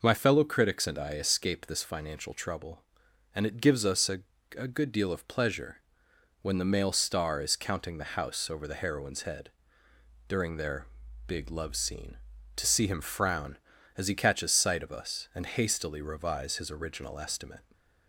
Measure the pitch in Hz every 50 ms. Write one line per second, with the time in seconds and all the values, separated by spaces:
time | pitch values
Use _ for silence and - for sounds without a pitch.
0 | - 113 110 - - 139 143 151 147 151 - - 113 101 90 - - - 73 73
1 | 71 73 76 73 71 - - - - 95 85 - - - 80 - - - - 78
2 | - 78 78 73 - - - - - - 85 78 - - 98 - _ _ _ _
3 | _ _ _ _ _ _ _ - 104 107 101 120 117 143 135 120 104 98 92 -
4 | - - 98 92 95 _ _ _ _ _ - - 123 131 123 - 151 139 104 107
5 | 101 92 85 - - - - - 123 110 90 - 64 - - - _ _ _ _
6 | _ _ _ _ _ _ _ _ - 98 98 92 92 95 101 101 98 95 - -
7 | - - - 92 85 80 76 71 76 76 - - - - 98 90 - 90 85 76
8 | 69 - - 92 80 - - - - - 82 76 73 73 76 - - 87 76 71
9 | 69 69 67 - - 87 73 - - - _ _ _ _ _ _ _ _ _ _
10 | - - - - - - 98 95 90 82 82 78 76 76 69 - - - - -
11 | - - - - - - 90 80 71 - 80 82 80 78 - - - - - -
12 | - - - - - - - - - - - - - - - - 113 92 98 78
13 | - - - - 101 92 87 80 73 71 69 - _ _ - - - - _ -
14 | 98 98 98 - - 110 98 - 87 80 - - - 98 90 82 71 - - -
15 | - - - - - - _ 85 85 - - - 117 107 - - - 80 73 76
16 | 73 76 78 78 - 85 76 71 67 69 - - - 76 76 76 80 80 - -
17 | - - 71 73 76 - - - - 71 73 - - _ _ _ _ _ _ _
18 | _